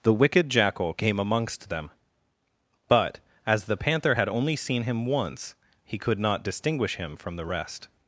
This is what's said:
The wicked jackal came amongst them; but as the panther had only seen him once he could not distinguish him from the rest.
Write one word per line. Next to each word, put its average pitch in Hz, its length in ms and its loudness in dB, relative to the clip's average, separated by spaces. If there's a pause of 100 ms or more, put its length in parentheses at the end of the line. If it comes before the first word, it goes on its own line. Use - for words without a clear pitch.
The 113 100 6
wicked 147 360 4
jackal 101 440 2
came 104 260 0
amongst 110 500 -2
them; 80 220 -6 (960)
but 113 320 2 (260)
as 110 200 2
the 104 120 -2
panther 151 380 0
had 107 140 0
only 131 280 -2
seen 123 280 -4
him 117 220 -2
once 123 480 -4 (300)
he - 140 -8
could 110 200 0
not 104 260 0
distinguish 123 520 -2
him 78 200 -8
from 87 200 -10
the 85 80 -6
rest. 82 440 -8 (200)